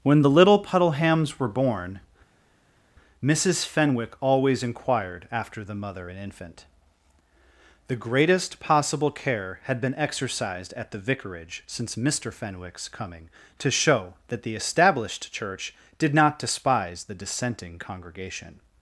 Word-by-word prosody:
When 145 +1 +6
the 140 - +6
little 200 +6 +8
Puddlehams 160 -4 +2
were 130 - -1
born, 105 -8 -2 1.2
Missus 160 +6 +2
Fenwick 135 -8 0
always 135 -1 +2
inquired 115 -7 -3
after 110 -1 -6
the 105 +1 -12
mother 95 -3 -10
and 90 +2 -14
infant. 100 -4 -15 1.2
The 130 - -3
greatest 170 - +2
possible 150 -1 +2
care 95 -8 -4
had 130 -1 -4
been 130 0 -1
exercised 130 -11 -4
at - - -11
the 110 - -10
Vicarage 95 -8 -6
since 120 -3 -7
Mister 135 0 -1
Fenwick's 90 -7 -11
coming 85 -1 -13 0.3
to - - -1
show 90 0 +3
that 120 - -8
the 115 -2 -6
Established 110 - +2
Church - - -8 0.2
did 155 -2 +1
not 150 -1 +5
despise 85 -8 -1
the 105 - -13
dissenting 95 -2 -6
congregation. 90 -1 -12
120 Hz, 130 wpm, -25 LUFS, 95-150 Hz, 1.2 s, little